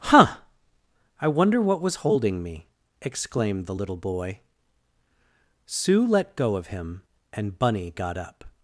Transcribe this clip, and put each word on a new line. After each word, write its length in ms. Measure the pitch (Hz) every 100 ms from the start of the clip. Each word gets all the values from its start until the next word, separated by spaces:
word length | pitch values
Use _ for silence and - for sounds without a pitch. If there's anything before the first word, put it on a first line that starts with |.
"Huh! 360 | - 294 185 - _ _ _ _ _ _ _ _
I 80 | 156
wonder 340 | 147 196 240
what 200 | 202 185
was 140 | 185 -
holding 460 | 143 143 110 92
me." 240 | 87 80 - _ _ _
exclaimed 640 | 131 - - 123 107 95
the 100 | 90
little 240 | 95 98 90
boy. 420 | 95 92 90 98 _ _ _ _ _ _ _ _ _ _ _ _
Sue 400 | - - - 202
let 300 | 240 202 -
go 200 | - 120
of 120 | 98 87
him, 360 | 95 85 90 _ _ _
and 280 | - 104 92
Bunny 320 | 120 107 87
got 260 | 82 90 87
up. 260 | 87 _ - _